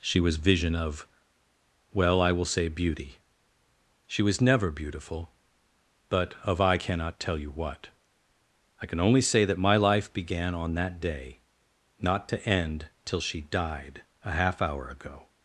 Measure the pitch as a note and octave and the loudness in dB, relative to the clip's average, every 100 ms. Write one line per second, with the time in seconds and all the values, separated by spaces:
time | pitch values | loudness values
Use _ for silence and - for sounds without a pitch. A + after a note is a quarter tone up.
0 | - F#2 F2 D#2+ F2 F#2 E2+ E2 D#2+ D2+ | 2 2 2 2 2 4 2 -2 -4 -8
1 | - _ _ _ _ _ _ _ _ G2+ | -16 _ _ _ _ _ _ _ _ 2
2 | F2 F#2 F2+ F2 E2+ - E2 D#2 E2+ D2+ | 4 4 4 2 0 -2 -2 -2 -2 -2
3 | C2+ - _ _ _ _ _ _ _ _ | -10 -16 _ _ _ _ _ _ _ _
4 | _ - G#2 F#2+ B2 C3 F#2 D2 D2+ D2 | _ 0 0 4 4 4 2 -4 -8 -10
5 | - D#2+ E2 _ _ _ _ _ _ _ | -10 -10 -10 _ _ _ _ _ _ _
6 | _ - F2 - - F2+ F#2+ F2+ - F2 | _ -2 0 -4 -2 2 4 4 0 -2
7 | E2 - - D#2+ D2 C#2+ D#2 C#2 - _ | -4 -6 -4 -4 -6 -8 -8 -8 -20 _
8 | _ _ _ _ _ _ _ _ F#2 E2 | _ _ _ _ _ _ _ _ -6 2
9 | F#2+ C3 - A#2 G2 F2+ F#2+ G#2 G2+ G#2 | 4 4 4 2 2 2 4 6 4 2
10 | G2+ - F2 E2+ F2+ F2 E2 E2+ F2+ F2 | -2 -10 -6 -4 -2 -2 -2 -2 -4 -4
11 | F2 D2 C2+ - _ _ _ _ _ _ | -6 -6 -12 -18 _ _ _ _ _ _
12 | F2+ G2 - A2+ - F#2+ D#2+ D#2 D#2 _ | -2 -2 -2 -6 0 0 0 -6 -10 _
13 | - F2+ - E2 D2+ F#2+ E2 D2 C#2 C#2 | -6 -4 -4 -8 -4 -4 -4 -6 -12 -18
14 | _ _ - D#2 F#2 - E2+ C#2+ C2+ C2+ | _ _ -6 0 0 2 -2 -2 -10 -14
15 | C#2+ C#2 - _ | -16 -16 -20 _